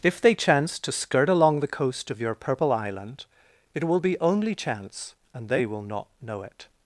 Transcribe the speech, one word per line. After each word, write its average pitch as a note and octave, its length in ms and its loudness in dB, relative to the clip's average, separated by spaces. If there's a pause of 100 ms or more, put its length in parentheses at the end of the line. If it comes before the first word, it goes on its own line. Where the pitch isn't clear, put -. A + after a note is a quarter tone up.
If F3 160 2
they A3+ 140 6
chance D3+ 460 2
to - 120 -6
skirt C#3 380 2
along D#3 300 6
the C#3+ 80 -2
coast - 420 -4
of G#2+ 100 -8
your A2+ 140 -2
Purple C#3 380 0
Island, G#2 540 -4 (500)
it D3 80 -2
will E3+ 160 2
be F#3 200 0
only G3+ 360 0
chance, - 580 -8 (200)
and A#2 140 -12
they B2+ 200 2
will G#2+ 160 -6
not G#2 240 -6 (140)
know A2 200 -8
it. - 260 -16 (180)